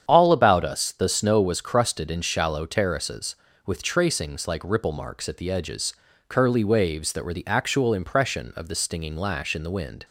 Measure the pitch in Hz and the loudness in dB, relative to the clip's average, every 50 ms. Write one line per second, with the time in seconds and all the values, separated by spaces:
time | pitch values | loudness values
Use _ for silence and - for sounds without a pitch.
0 | _ - 143 170 175 170 170 127 117 107 92 87 80 69 71 - - - - - | _ 6 8 8 8 8 6 6 8 6 6 6 2 -2 -4 -4 -6 -6 -2 -2
1 | 95 92 - - - 107 107 110 98 90 85 - - - - 120 117 - - - | -2 0 0 0 2 4 4 4 4 2 0 -4 -6 0 2 2 2 2 -2 -4
2 | 80 73 85 87 82 - - 92 82 80 78 76 80 82 - 110 101 90 80 76 | -4 -4 -4 -4 -4 -2 0 0 0 0 -2 -4 -6 -2 0 0 0 0 0 -2
3 | - - 57 53 - - - _ _ _ _ _ _ - 92 - - - - 180 | -4 -8 -8 -8 -10 -10 -10 _ _ _ _ _ _ -6 -6 -4 -4 -2 0 2
4 | 175 165 - - 82 73 71 - - 90 82 78 - 85 104 113 - 85 76 71 | 2 2 0 -2 -4 -6 -6 -8 -6 -4 -4 -4 -2 -2 -2 0 0 -2 -4 -4
5 | 67 58 - - - - 80 - - 90 92 92 76 73 57 50 - - - _ | -8 -10 -10 -10 -10 -10 -8 -6 -6 -4 -4 -4 -4 -6 -8 -6 -6 -8 -8 _
6 | _ _ _ _ _ _ - 127 127 123 123 123 107 98 113 110 95 85 78 76 | _ _ _ _ _ _ 2 2 4 4 4 2 2 4 4 4 4 2 0 -4
7 | 78 - - 85 - 90 85 87 - - 104 123 - - - 139 131 117 110 92 | -6 -6 -6 -6 -6 -6 -6 -6 -4 0 0 0 0 0 0 2 2 2 0 0
8 | 87 - - 135 131 - - 82 60 58 - - 85 82 - - - - - 82 | -4 0 2 2 2 2 -2 -6 -8 -8 -10 -10 -10 -8 -4 -6 -4 -4 -4 -6
9 | 80 78 78 78 95 101 98 139 147 - - 80 78 85 95 98 80 64 53 65 | -6 -6 -6 -4 -4 -4 -4 -4 -4 -4 -6 -4 -4 -4 -4 -4 -4 -6 -10 -16
10 | - _ | -16 _